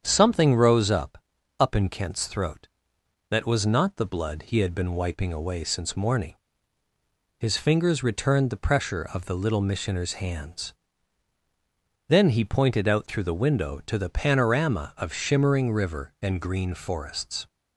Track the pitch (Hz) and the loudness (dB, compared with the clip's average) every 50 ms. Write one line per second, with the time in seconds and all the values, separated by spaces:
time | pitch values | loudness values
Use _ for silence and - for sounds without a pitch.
0 | - - - - 202 240 226 - 160 143 123 117 120 120 117 117 104 98 107 82 | -2 -2 4 6 6 6 6 4 4 6 6 6 6 6 6 4 4 2 0 0
1 | 67 - - - _ _ _ _ _ _ _ _ 131 - - 107 98 92 - - | -2 -6 -14 -20 _ _ _ _ _ _ _ _ 0 2 2 0 0 0 -2 -6
2 | 101 90 92 - - - - 107 92 85 - - - _ _ _ _ _ _ _ | -8 -6 -6 -8 -8 -6 -4 -4 -4 -4 -6 -12 -20 _ _ _ _ _ _ _
3 | _ _ _ _ _ _ 107 110 - 113 117 110 98 107 110 131 175 202 - - | _ _ _ _ _ _ -4 -2 0 0 -2 0 2 2 2 2 2 0 -2 -4
4 | 113 95 - 85 82 76 78 80 - - 120 110 98 87 87 95 90 87 87 87 | -6 -4 -2 -4 -4 -4 -6 -10 -8 -2 0 0 0 0 0 -2 -2 -2 -2 -2
5 | 87 90 87 - 98 90 85 76 80 92 90 87 78 - - - 85 - - 98 | -4 -4 -4 -4 -4 -4 -4 -4 -6 -6 -6 -6 -6 -6 -6 -6 -6 -6 -4 -2
6 | 98 113 131 120 82 76 - _ _ _ _ _ _ _ _ _ _ _ _ _ | -2 0 0 -2 -4 -6 -12 _ _ _ _ _ _ _ _ _ _ _ _ _
7 | _ _ _ _ _ _ _ _ - 110 98 - - 147 156 165 170 175 160 135 | _ _ _ _ _ _ _ _ -4 -4 -4 0 2 2 2 4 2 0 0 0
8 | 123 120 107 - - 139 139 139 135 123 113 - - - 143 139 - - 104 82 | 0 -2 -2 0 0 2 2 4 2 0 -2 -2 0 0 0 0 0 -4 -6 -6
9 | 73 - - 95 92 - 92 90 95 110 110 104 101 98 98 - - - 98 90 | -6 -6 -8 -8 -6 -4 -4 -2 0 0 0 0 0 0 -2 -2 -4 -4 -2 -2
10 | 90 - - - 95 90 85 80 76 80 87 - - - _ _ _ _ _ _ | -4 -4 -6 -6 -6 -6 -6 -8 -10 -12 -12 -12 -12 -12 _ _ _ _ _ _
11 | _ _ _ _ _ _ _ _ _ _ _ _ _ _ _ _ _ _ _ _ | _ _ _ _ _ _ _ _ _ _ _ _ _ _ _ _ _ _ _ _
12 | _ - 147 190 208 160 107 117 110 - - - 135 131 - 110 95 107 104 107 | _ 2 4 6 6 6 4 2 0 0 2 2 2 4 2 2 2 2 2 2
13 | - - - 113 95 87 82 87 117 151 147 107 80 71 71 69 - - - 104 | 0 -4 -6 -4 -2 -2 -2 0 2 2 2 2 0 -4 -6 -10 -6 -6 -4 -4
14 | 98 87 _ - - 147 139 135 123 113 117 135 160 156 113 80 73 - _ - | -4 -2 _ -2 0 2 2 4 4 2 2 2 0 0 -2 -2 -4 -8 _ -8
15 | 95 85 - - - - 143 139 143 139 139 135 131 120 107 107 98 87 78 71 | -8 -8 -6 -8 -2 0 2 2 4 4 2 2 2 0 0 0 0 -2 -4 -8
16 | 69 - _ _ - 98 95 87 - 90 95 95 92 90 90 - - - 90 80 | -10 -12 _ _ -4 -2 -2 -2 -2 -4 -4 -2 -2 -4 -6 -6 -4 -4 -4 -4
17 | 76 - - - - _ - - - _ _ _ _ _ _ | -6 -8 -10 -10 -10 _ -10 -10 -10 _ _ _ _ _ _